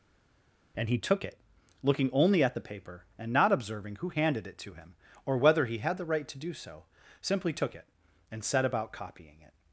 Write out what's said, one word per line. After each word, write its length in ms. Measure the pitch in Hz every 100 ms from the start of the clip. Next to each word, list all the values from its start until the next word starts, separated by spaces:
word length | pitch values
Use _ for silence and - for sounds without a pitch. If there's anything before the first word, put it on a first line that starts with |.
| _ _ _ _ _ _ _ -
And 140 | 110
he 80 | 123
took 260 | - 196
it, 140 | 95 - _ _ _ _
looking 280 | 135 139 135
only 320 | 131 175 190
at 120 | 127
the 60 | 120
paper 440 | - 104 92 90 - -
and 140 | 113
not 200 | 127 202
observing 440 | 180 107 107 104 104
who 140 | 180
handed 380 | 151 160 123 95
it 100 | -
to 160 | 104
him, 200 | 82 82 - - - -
or 120 | 131
whether 280 | 143 156 117
he 120 | 113
had 200 | 135 185
the 80 | 165
right 220 | 156 147
to 100 | 135
do 160 | 160
so; 300 | 156 - 78 - _ - -
simply 300 | - 196 175
took 240 | - 127 82
it, 100 | - _ _ _ _
and 120 | 110
set 220 | - 135 131
about 260 | 113 113
copying 500 | - 92 - 80 76
it. 120 | 78 _ _